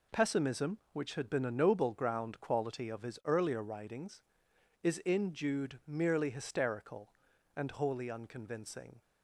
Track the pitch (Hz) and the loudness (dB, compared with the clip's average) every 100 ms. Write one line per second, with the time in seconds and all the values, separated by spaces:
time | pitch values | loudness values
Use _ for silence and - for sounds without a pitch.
0 | _ - 226 196 139 120 143 208 _ 147 | _ 2 2 4 0 0 -2 -4 _ -8
1 | 147 - 123 143 127 120 170 202 127 110 | -6 -6 -2 0 0 4 4 6 2 2
2 | 123 113 113 - - 120 113 - 117 110 | 0 0 -4 -8 0 0 0 -6 -6 -6
3 | 120 - - 165 170 117 107 107 107 117 | -8 -6 0 2 2 0 -4 -8 -8 -10
4 | 190 - _ _ _ _ _ _ 170 165 | -10 -14 _ _ _ _ _ _ 0 2
5 | 175 190 202 151 143 139 135 131 - 151 | 2 2 2 0 0 0 -2 -8 -6 2
6 | 170 160 151 139 - - 123 107 - 107 | 4 4 2 -2 -4 2 2 2 -6 -12
7 | 104 _ _ _ _ - 139 - 143 127 | -14 _ _ _ _ -4 -4 0 0 0
8 | 123 117 113 127 107 113 107 - 123 123 | -4 -6 -8 -12 -8 -8 -8 -12 -14 -20
9 | _ _ | _ _